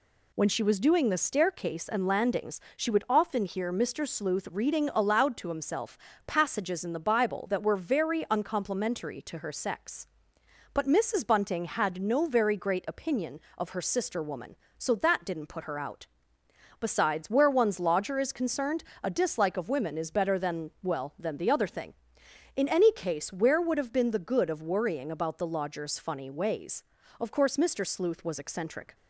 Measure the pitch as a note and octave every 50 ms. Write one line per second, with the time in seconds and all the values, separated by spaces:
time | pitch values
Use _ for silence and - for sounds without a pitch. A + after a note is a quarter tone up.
0 | _ _ _ _ _ _ _ - G3+ G3+ - - G#3+ G3+ G#3+ F#3 G3+ D4+ E4+ F4
1 | C#4+ A3 F#3 F3 - - - C#4 D#4+ F#4+ - - - E3+ D3 E3 - - - G3
2 | F#3 F#3 G3 G3+ A#3 B3 G#3+ - - - - - - - - - - B3 G#3 G3+
3 | - - A#3+ D4 F4 - - B3 G3+ F3 - F#3 F3+ F3 F3+ F#3+ A#3+ A#3+ - -
4 | D4+ C4 - - G3+ F#3+ F3+ G3 - - D#3+ G3 A3+ C#4+ D#4+ D#4 D4 C#4+ - -
5 | G3+ G3+ G#3 A3 C4 C#4+ A#3 - - E3+ E3 D#3+ - - E3 C3+ A#2 - - _
6 | - - - - _ - - G3+ D#4 - - G#3+ F3+ F3 F3+ D#3 - F3 E3+ E3
7 | D#3+ G#3+ A3 A#3 B3+ G3+ D#3 - - F3+ G3+ F#3 G3+ G#3+ G#3 F#3+ F3+ F3 C4 D4
8 | D#4+ D#4+ E4 D#4+ - - A3+ G#3+ G#3 - - G#3 G3 - G3 F#3+ G#3 A3+ A#3+ -
9 | - D3+ F#2+ - - - - D#3+ E3+ D3+ D3+ - - G#3 - - _ - - -
10 | - _ _ _ _ _ _ _ _ _ _ - - _ _ C#4 C#4+ C#4 C#4 G4+
11 | A4+ - A#4 F4+ G#3+ - A3+ G#3 G3+ - G3 E3+ F3 D#3+ - A#3 G#3+ F#3+ F3+ F#3
12 | F#3+ G#3 A#3 C#4 E4+ D#4+ A#3+ A#3 G#3+ G#3+ G#3+ G3 - G3 F#3 F#3 - - - -
13 | - E4 D4+ A3 E3+ B2+ C3 D#3 _ - - - F3 F3 - F#3 - - - E3+
14 | E3 - - F3 D#3 D3 C#3+ A#2+ A2+ - - _ _ _ _ _ - - A#3 F#3+
15 | - E4 F4 - - - F3+ D#3+ D3+ - - E3+ - - D3 D3 C#3+ B2 - _
16 | - _ _ _ _ _ _ _ _ _ _ _ - - - _ - G#3+ - -
17 | E3+ D#3 D#3 D#3+ D#3+ - G#3+ C4+ D4 C#4+ C4+ B3+ A#3 G#3 F3+ F3+ F3 E3+ E3 F#3+
18 | G#3 - C#4 C4+ C4+ C4 - - B3+ B3 - - C#4 C#4+ D#4 E4 - - - -
19 | - G3 F3 - F4+ - - - G#3 F#3+ - F#3+ E3 F#3 C4 C#4+ G#3+ D#3+ C#3+ D#3
20 | D#3+ D#3+ - G#3 F#3+ G3 G3 F#3 F3+ F3+ E3+ E3 D#3+ D#3 _ _ - F3+ E3+ C3+
21 | C3 D3 _ - D#3+ E3 D3 C#3 E3+ G#3 C#4 C4+ G#3+ E3+ - F3 A2 D#2 - _
22 | _ _ _ - - - - - - - _ - C#4 C#4 D#4 E4+ G#4 A4+ A4 -
23 | - F#3+ D#3+ D3+ - - - F3 G#3 B3+ D4 E4+ F4 E4 D#4+ C#4+ C4+ A#3 - C4
24 | A#3+ A#3+ G#3+ G3+ E3 - B3 C4 F#3 D#3 D#3+ D#3 D#3+ D#3+ F3+ G3+ A#3 A3 E3+ C3+
25 | C3 D3+ D#3+ D3+ F3 D#3+ D3+ - F3+ E3 E3 D#3 D3 D3+ - D3+ D3 D3 - -
26 | - - D3+ C3+ C3+ C3+ C#3 D3 F#3 A3 F#3 G2+ D#2 - - - _ _ _ _
27 | _ - - - A#3 G#3+ - D4 C#4 - - - E4+ F4 - - F#3+ - - -
28 | F#3 E3+ E3 - - E3+ D#3 - C#3+ - - F#3 D#3+ E3 - - - - - _
29 | _